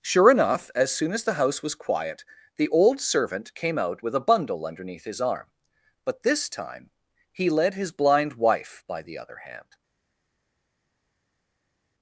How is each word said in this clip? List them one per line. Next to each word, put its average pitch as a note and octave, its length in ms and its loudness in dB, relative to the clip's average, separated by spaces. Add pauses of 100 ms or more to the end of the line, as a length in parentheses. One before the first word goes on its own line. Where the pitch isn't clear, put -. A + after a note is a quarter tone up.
Sure F#3+ 300 6
enough, B2+ 420 2
as C3 200 2
soon D#3+ 200 -2
as A3+ 100 -4
the A3 100 -2
house C#3+ 280 0
was D3+ 140 -6
quiet D#2+ 500 -6 (320)
the D3+ 100 0
old G#3 320 4
servant A2 560 -2
came E3 240 -4
out F#2 260 -4
with A2+ 120 -4
a C3+ 60 0
bundle A#2 440 0
underneath F2 400 -10
his G#2+ 160 -10
arm; A2+ 300 -4 (540)
but - 180 -6
this D4 260 0
time B1+ 420 -12 (420)
he F#3 160 -2
led E3 260 2
his F#3+ 160 -6
blind C#3+ 440 2
wife A2+ 520 0
by E2 160 -8
the D2+ 160 -14
other A#1 260 -16
hand. B1 320 -20 (2250)